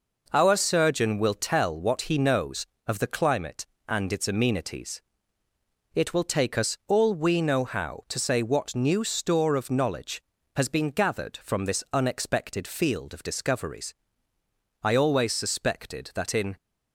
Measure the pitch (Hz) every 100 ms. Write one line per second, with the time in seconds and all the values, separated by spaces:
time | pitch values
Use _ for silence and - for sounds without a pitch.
0 | _ _ _ 139 185 196 - 175 156 143
1 | 110 107 110 104 - 160 98 80 92 127
2 | - 151 135 117 73 67 - _ - 104
3 | 123 - 156 120 80 - - _ - 107
4 | 95 98 - 101 123 95 - 65 60 -
5 | _ _ _ _ _ _ _ _ _ -
6 | 160 175 170 156 123 - 110 - - 202
7 | 220 175 170 170 160 135 127 107 78 -
8 | _ - - 120 113 139 - 127 131 196
9 | 226 - - 165 156 139 - 127 123 76
10 | - - _ _ _ - 131 160 151 165
11 | 190 - 71 - - 101 98 - - 139
12 | 127 - - 123 - 101 87 - 165 95
13 | 69 - - - - 127 80 57 - _
14 | _ _ _ _ _ _ _ _ 107 120
15 | 151 139 117 - 104 - 123 - - 65
16 | 65 - 90 113 98 92 _ _ _